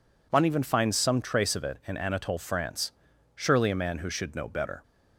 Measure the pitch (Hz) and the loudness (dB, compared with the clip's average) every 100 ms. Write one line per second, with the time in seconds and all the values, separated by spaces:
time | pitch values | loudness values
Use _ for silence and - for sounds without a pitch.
0 | _ _ _ 139 160 151 131 120 113 101 | _ _ _ 4 4 2 2 2 2 2
1 | - 123 - 117 101 95 69 67 - 95 | 2 0 2 2 2 0 -4 -8 -8 -4
2 | 95 95 - 87 - 90 71 - - _ | -2 -2 -2 -6 -2 -2 -2 -4 -8 _
3 | _ _ _ - - 131 113 95 87 82 | _ _ _ -6 2 4 4 0 -2 -4
4 | 87 - 87 78 58 82 73 50 _ _ | -6 -6 -6 -6 -6 -4 -6 -8 _ _
5 | _ | _